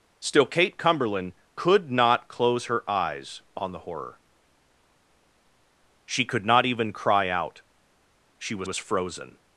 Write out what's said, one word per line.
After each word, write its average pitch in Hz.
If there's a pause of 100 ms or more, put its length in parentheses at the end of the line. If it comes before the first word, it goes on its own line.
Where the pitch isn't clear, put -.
(180)
Still -
Kate -
Cumberland 107 (220)
could 175
not 120
close 120
her -
eyes 80 (140)
on 92
the 85
horror. 76 (1900)
She -
could 107
not 120
even 113
cry 101
out; 90 (760)
she -
was 95
was 92
frozen. 87 (200)